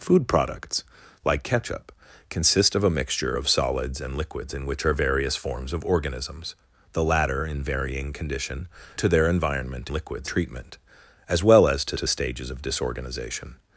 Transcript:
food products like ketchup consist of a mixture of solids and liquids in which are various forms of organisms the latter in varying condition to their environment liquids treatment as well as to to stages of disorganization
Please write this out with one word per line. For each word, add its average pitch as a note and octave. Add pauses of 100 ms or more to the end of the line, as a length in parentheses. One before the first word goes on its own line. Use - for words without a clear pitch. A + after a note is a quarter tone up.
food B2
products - (400)
like D2
ketchup - (360)
consist -
of G2
a G2+
mixture C2
of B1+
solids C2
and C2+
liquids B1+
in C2+
which C#2
are D2+
various C2+
forms C2
of E2+
organisms D2 (380)
the E2
latter D#2
in D2
varying C2+
condition C#2 (240)
to -
their E2
environment C#2
liquids -
treatment - (500)
as F2
well G#2+
as C#2
to -
to C#2+
stages C2
of B1+
disorganization B1 (220)